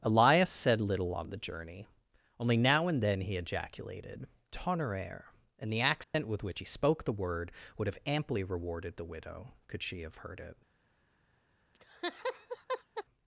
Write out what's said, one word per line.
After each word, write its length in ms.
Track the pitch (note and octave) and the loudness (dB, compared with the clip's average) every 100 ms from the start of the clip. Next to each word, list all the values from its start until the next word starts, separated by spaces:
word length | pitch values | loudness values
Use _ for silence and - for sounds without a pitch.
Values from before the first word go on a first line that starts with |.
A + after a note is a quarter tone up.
Elias 460 | A#2 A2 C3 E3 F#3 | 6 8 8 8 6
said 320 | - C3 A2 | 4 6 4
little 320 | G2+ F#2 F2+ | 2 0 0
on 160 | F2+ E2 | -4 -6
the 80 | G2 | -8
journey. 480 | - E2 E2 F#2 - _ _ _ _ _ | -8 -8 -10 -12 -16 _ _ _ _ _
Only 180 | A#2+ A#2 | 2 6
now 300 | B2+ D3+ F3+ | 6 4 4
and 160 | D3 | 2
then 180 | G#2 G2 | 2 0
he 160 | F#2+ F#2 | -2 -4
ejaculated" 880 | F2 F2+ - - F#2+ F#2+ - - - _ _ | -2 -6 -6 -10 -10 -10 -12 -14 -14 _ _
Tonnerre," 760 | - F3+ F3 C3+ F#2+ F#2 F#2+ - _ _ _ | -6 -2 -2 -2 -4 -6 -10 -16 _ _ _
and 120 | A2 | -4
the 100 | A2 | 2
accent 460 | C3 D3+ - D#3 A2+ | 2 0 -2 -2 -2
with 160 | G#2 | -4
which 160 | G2 - | -4 -6
he 60 | |
spoke 400 | F#2+ - C#3 D#3+ | -6 2 2 2
the 80 | - | 0
word 400 | G2+ F2+ E2+ E2+ - - - | -2 -2 -2 -4 -10 -18 -4
would 80 | G2+ | -4
have 120 | - - | -2 -2
amply 360 | D3 - A#2 | -2 0 -2
rewarded 540 | F#2+ F2+ F2 E2+ E2+ - | 0 -2 -4 -4 -6 -8
the 80 | |
widow 480 | E2+ D#2+ E2+ E2+ C3 - - | -10 -10 -10 -12 -14 -20 -10
could 140 | - | -8
she 180 | - F#2 | -6 -6
have 160 | D#2+ - | -10 -12
heard 240 | E2+ F2 | -14 -12
it. 160 | E2 - _ _ _ _ _ _ _ _ _ _ _ _ - - F4 - C5 - - A#4+ - B4+ _ A4+ - _ | -14 -16 _ _ _ _ _ _ _ _ _ _ _ _ -20 -8 -8 -4 -6 -6 -14 -14 -6 -6 _ -12 -12 _